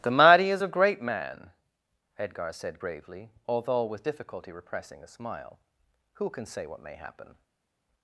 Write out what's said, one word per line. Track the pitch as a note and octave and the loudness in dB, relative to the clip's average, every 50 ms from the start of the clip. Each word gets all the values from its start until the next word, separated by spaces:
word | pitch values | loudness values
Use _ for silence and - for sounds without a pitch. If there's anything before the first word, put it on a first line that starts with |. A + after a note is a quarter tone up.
| - | -2
"The | A#2 | 0
Mahdi | B2 C#3 D#3 E3 F3 F3+ F#3+ G3 | 6 10 12 12 12 10 8 2
is | G3 F#3 | 0 -2
a | G3 F#3 | -2 -2
great | D#3 F3 F#3+ G3+ F#3+ - | 2 4 4 4 2 -2
man!" | A#2+ A#2+ A2 F#2+ D2 C2 C2 - - F2+ _ _ _ _ _ _ _ _ _ _ _ _ _ - | -4 -4 -4 -4 -6 -8 -10 -14 -18 -20 _ _ _ _ _ _ _ _ _ _ _ _ _ -8
Edgar | G#2 G2 - F2+ F2 E2 E2 | -8 -8 -6 -8 -8 -8 -8
said | - - F#2 D#2+ | -8 -10 -10 -8
gravely, | E2 - F2+ E2 D2+ D2 - F2+ F#2 A2 A2+ _ - _ | -8 -8 -8 -8 -10 -14 -16 -16 -16 -16 -18 _ -14 _
although | - A#2+ A#2+ A2+ C3 B2+ B2 A#2 | -4 -4 -2 -2 0 0 0 0
with | G#2+ G#2+ G2+ | -2 -6 -6
difficulty | - D3+ D3 - - - - F#2 - F#2 | -6 -8 -8 -8 -14 -12 -12 -12 -12 -12
repressing | E2+ F2 - - - F#2 E2 - C#2 C#2+ C#2+ | -14 -16 -12 -10 -10 -10 -10 -12 -18 -20 -20
a | - | -20
smile. | - - A#2 A#2 G2 D2+ B1+ - - _ _ _ _ _ _ _ _ _ _ _ _ | -18 -14 -10 -10 -10 -10 -12 -16 -20 _ _ _ _ _ _ _ _ _ _ _ _
"Who | - G#3 F3+ | -6 -6 -6
can | - C3+ A2+ | -6 -8 -12
say | - - - F2 | -10 -10 -10 -10
what | D2+ D#2 - | -10 -12 -14
may | - D2 D2 | -14 -16 -16
happen?" | D2+ D#2+ - - - - - - _ _ _ _ _ _ _ _ _ _ _ _ _ | -14 -16 -16 -16 -18 -20 -20 -20 _ _ _ _ _ _ _ _ _ _ _ _ _